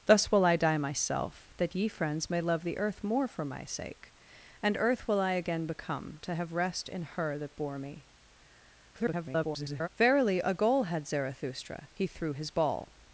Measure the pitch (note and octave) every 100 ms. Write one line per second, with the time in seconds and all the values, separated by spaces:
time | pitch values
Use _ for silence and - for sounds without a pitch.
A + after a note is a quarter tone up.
0 | - G#3 - G#3 F3+ E3+ D#3+ D#3 C#3+ -
1 | - C3+ B2+ - - - F3 F3+ G#3+ -
2 | D#3 D3+ - F3 E3+ E3 F3 - G#3+ -
3 | G3+ A#3+ C4+ - C#3+ C3 - - - -
4 | - - - - - - G#3 G3+ A3+ B3+
5 | - G3+ F#3+ F#3 F3 E3 D#3+ D#3+ - C#3
6 | - D3+ - E3 E3+ E3 F3+ - - F#3
7 | D#3+ - D#3+ D3 D3 - D3 C#3 C#3 D3+
8 | - - - - - - - - - -
9 | A3+ F3 E3+ E3 D#3 D3 C#3+ C#3+ E3+ -
10 | A#3 C#4+ A#3 F#3 - F3+ G#3+ C4+ F#3 E3
11 | D3 D3 C3+ C3+ C3+ C3 - - D3 -
12 | F#3+ - D#3+ C#3 D3+ - D3+ F2+ - -
13 | -